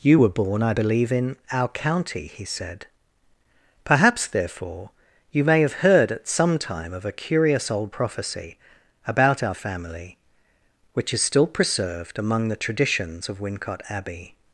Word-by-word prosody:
"You 155 Hz, +2 st, +8 dB
were 120 Hz, -6 st, +7 dB
born, 105 Hz, +2 st, -1 dB
I 115 Hz, -1 st, +2 dB
believe, 115 Hz, +2 st, +1 dB
in 125 Hz, +1 st, -1 dB
our 125 Hz, -1 st, 0 dB
county," 165 Hz, +3 st, -3 dB
he -, -, -14 dB
said; -, -, -8 dB, 1.0 s
"perhaps, -, -, +5 dB
therefore, -, -, -6 dB, 0.4 s
you 145 Hz, -, +2 dB
may 160 Hz, +1 st, +5 dB
have 145 Hz, -, +1 dB
heard 185 Hz, +1 st, +5 dB
at -, -, -10 dB
some 165 Hz, -1 st, +2 dB
time 85 Hz, -, -8 dB
of 90 Hz, +3 st, -9 dB
a 100 Hz, -, -4 dB
curious 155 Hz, -7 st, +1 dB
old 105 Hz, -1 st, -4 dB
prophecy -, -, -6 dB, 0.5 s
about 135 Hz, +1 st, +4 dB
our 95 Hz, -, -2 dB
family, 85 Hz, -2 st, -10 dB, 0.8 s
which -, -, -2 dB
is -, -, +2 dB
still -, -, +5 dB
preserved 85 Hz, +1 st, -2 dB
among 110 Hz, +1 st, -1 dB
the 105 Hz, -, -3 dB
traditions 100 Hz, -9 st, -1 dB
of 100 Hz, -1 st, -9 dB
Wincot 100 Hz, -1 st, -7 dB
Abbey?" 90 Hz, -4 st, -10 dB
110 Hz, 155 wpm, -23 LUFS, 95-140 Hz, 1.0 s, You